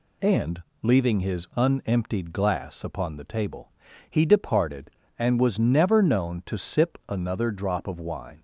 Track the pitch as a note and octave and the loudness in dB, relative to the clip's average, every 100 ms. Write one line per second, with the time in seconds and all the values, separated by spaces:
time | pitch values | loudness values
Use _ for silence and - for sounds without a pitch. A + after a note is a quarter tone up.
0 | _ _ G3 E3 D#2+ E2+ - _ A2 C3 | _ _ 2 2 0 -6 -10 _ 2 4
1 | B2 G#2 F#2+ F2+ E2+ - C3 C3+ - A#2+ | 4 0 0 -2 -4 0 0 0 0 0
2 | A2+ G#2 E2 F2+ G#2 E2 C2 - F2 - | 0 -4 -4 0 0 0 -6 -10 -8 -4
3 | F2 D2 C#2+ A2+ G2+ - - _ - - | -6 -6 -8 -4 -4 -6 -16 _ -20 -20
4 | _ D3+ D#3 G#3 - G#2+ D#2+ C#2 D2+ _ | _ 0 4 2 2 0 0 -6 -14 _
5 | _ - A#2+ A#2+ B2 G2+ A#2 C#3 F3+ A3 | _ -4 0 2 2 2 2 4 4 4
6 | F#3+ G#2 E2+ F2 - G2+ - - E3 - | 4 2 0 -6 -6 -8 -4 0 0 -2
7 | - G2 F2+ F#2+ A#2 G2 G2 F2+ G2+ F2 | -8 -4 -4 -2 -2 -2 -2 -2 -4 -8
8 | E2 D2 A#1+ D#2 | -6 -8 -10 -18